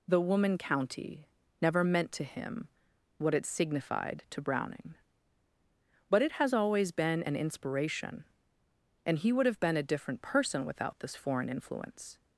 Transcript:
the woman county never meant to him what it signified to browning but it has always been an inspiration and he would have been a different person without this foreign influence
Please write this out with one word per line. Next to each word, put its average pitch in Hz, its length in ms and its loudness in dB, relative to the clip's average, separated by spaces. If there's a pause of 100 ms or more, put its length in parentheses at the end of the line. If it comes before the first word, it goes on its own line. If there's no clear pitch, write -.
the 180 120 4
woman 196 380 4
county - 720 -4 (320)
never 165 220 4
meant 175 300 2
to - 100 -6
him - 440 -8 (500)
what 151 180 2
it 143 100 0
signified - 840 -2
to - 100 -6
browning - 540 -4 (1120)
but 208 140 6
it 311 100 2
has 269 220 2
always 208 360 2
been 165 320 0
an 143 120 -2
inspiration 147 880 -4 (800)
and 165 140 2
he 220 140 2
would 262 120 4
have 240 140 2
been 165 160 2
a 151 80 2
different 143 380 -2
person - 440 0
without - 360 -6
this - 160 -10
foreign 127 320 -2
influence - 680 -10 (200)